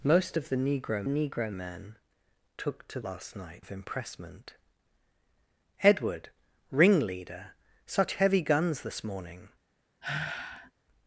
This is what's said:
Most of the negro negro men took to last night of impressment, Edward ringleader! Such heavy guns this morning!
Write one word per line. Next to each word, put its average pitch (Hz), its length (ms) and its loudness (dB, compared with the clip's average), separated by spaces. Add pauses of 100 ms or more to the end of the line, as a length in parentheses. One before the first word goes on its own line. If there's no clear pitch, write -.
Most 170 360 4
of 143 100 -2
the - 80 0
negro 127 500 0
negro 135 460 0
men 90 440 -8 (600)
took - 340 -6
to - 120 -6
last 95 320 -8
night 90 320 -12
of - 100 -20
impressment, 95 840 -10 (1300)
Edward 127 460 4 (420)
ringleader! 98 800 4 (340)
Such - 300 0
heavy 196 260 4
guns 156 400 2
this - 220 -8
morning! 90 460 -8 (1600)